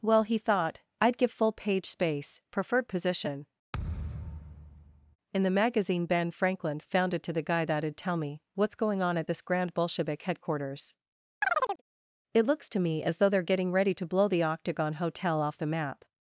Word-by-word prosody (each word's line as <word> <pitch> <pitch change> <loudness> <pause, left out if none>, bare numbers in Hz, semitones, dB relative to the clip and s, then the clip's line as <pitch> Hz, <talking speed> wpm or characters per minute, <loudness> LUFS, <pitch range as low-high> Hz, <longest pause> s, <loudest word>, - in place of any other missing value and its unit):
"Well," 220 0 +6
he 225 +1 +1
thought, 200 -7 +1 0.2
"I'd 235 +3 +5
give 250 -3 +3
full 220 -1 +2
page 195 -3 -1
space, 150 -5 -1
preferred 240 +5 0
position, 175 -6 -1 1.9
in 195 0 +2
the 190 - +3
magazine 195 -4 +2
Ben 170 -1 +1
Franklin 175 -4 -1
founded 185 +1 0
to 170 - -2
the 165 -1 -1
guy 165 +2 +1
that'd 155 -1 -1
tell 180 0 -2
me 150 -1 -5
what's 205 +2 +1
going 210 -4 0
on 175 -1 +1
at 160 - -3
this 170 +1 -2
grand 180 -1 -1
bolshevik 170 -3 -1
headquarters. 150 -5 -4 1.4
It 225 -1 +5
looks 290 0 +1
to 205 - 0
me 160 -3 0
as 170 -1 -1
though 200 0 +6
they're 195 -2 +3
getting 185 +1 +1
ready 190 0 +4
to 185 - -4
blow 190 +4 +3
the 175 -4 +2
Octagon 160 -1 -1
Hotel 165 -1 -1
off 150 +1 -2
the 160 - -3
map." 155 -3 -3
180 Hz, 175 wpm, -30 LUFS, 160-195 Hz, 1.9 s, Well